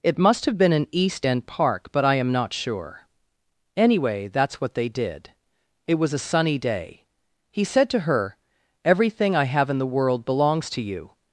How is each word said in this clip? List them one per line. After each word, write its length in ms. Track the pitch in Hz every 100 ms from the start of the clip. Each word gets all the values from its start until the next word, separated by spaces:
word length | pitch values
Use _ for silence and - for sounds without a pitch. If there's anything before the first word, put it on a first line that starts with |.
It 140 | - 165
must 280 | 190 240
have 120 | - 196
been 160 | 185
an 140 | 156 147
East 360 | 175 190 -
End 200 | 135 123
park 440 | - - 147 98 -
but 140 | 143
I 100 | 135
am 160 | 135 127
not 220 | 127 117
sure. 540 | - 127 101 76 - _ _ _ _ _ _ _
Anyway 520 | - 233 214 127 101 101
that's 320 | 135 139 -
what 140 | 131
they 140 | - 120
did. 420 | 120 107 73 - _ _ _ _ _ -
It 80 |
was 180 | 165 160
a 60 | 139
sunny 380 | - 165 160 143
day. 480 | 123 101 85 - _ _ _ _ _
He 140 | -
said 240 | 202 262 277
to 120 | 247
her: 360 | 160 127 98 - _ _ _ _
"Everything 500 | 160 180 226 - 202
I 100 | 170
have 240 | 135 143 139
in 100 | 135
the 60 | 131
world 380 | 131 131 123
belongs 440 | 117 131 147 160 -
to 100 | -
you. 300 | 104 92 78 _ _